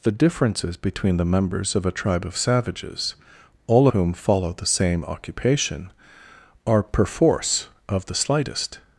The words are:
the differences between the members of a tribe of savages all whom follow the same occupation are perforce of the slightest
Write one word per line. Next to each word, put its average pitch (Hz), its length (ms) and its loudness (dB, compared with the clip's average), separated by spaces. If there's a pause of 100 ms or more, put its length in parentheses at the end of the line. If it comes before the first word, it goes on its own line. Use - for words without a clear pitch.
the 113 80 2
differences 107 640 0
between 95 400 0
the 87 80 2
members 95 500 0
of 92 100 0
a 92 60 0
tribe 90 340 -2
of 85 100 -10
savages - 760 -4 (540)
all 127 200 6
whom 87 260 4
follow 92 400 0
the - 140 -8
same 87 380 0
occupation 90 840 -4 (760)
are 107 160 4
perforce - 840 0 (180)
of 98 180 -2
the - 100 -10
slightest - 640 -2 (180)